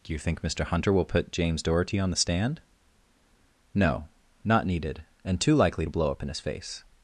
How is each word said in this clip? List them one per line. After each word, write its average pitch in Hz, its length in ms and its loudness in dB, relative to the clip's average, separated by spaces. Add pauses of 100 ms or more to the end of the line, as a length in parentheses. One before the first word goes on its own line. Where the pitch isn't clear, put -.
"Do - 100 -8
you 78 60 -6
think - 220 -4
Mister - 220 -4
Hunter 85 280 0
will 92 140 4
put - 260 0
James 82 300 0
Doherty 90 380 0
on 95 100 0
the 87 60 -2
stand?" 107 440 -2 (1160)
"No. 80 320 2 (360)
Not 110 220 2
needed, 78 380 -2 (200)
and 92 160 -2
too 151 140 4
likely 90 320 4
to 82 60 -2
blow 78 200 0
up 69 120 -4
in 69 80 -6
his 69 100 -8
face. - 460 -10 (180)